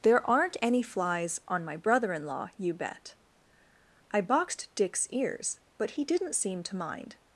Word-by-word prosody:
There 230 +1 +6
aren't 290 +10 +4
any 245 +1 +4
flies 175 -7 -1
on 180 -3 -1
my 155 -1 -7
brother 225 +4 +4
in 155 -4 -4
law, 140 - -6
you 175 -3 -1
bet!" 165 - -8 1.0
I 205 - +3
boxed 280 - +1
Dick's 190 -2 +2
ears, 255 +1 -2 0.2
but - - -2
he 295 -2 -2
didn't 350 +4 0
seem 185 -4 +1
to 190 - -6
mind. 170 -4 -7
205 Hz, 170 wpm, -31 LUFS, 175-250 Hz, 1.0 s, There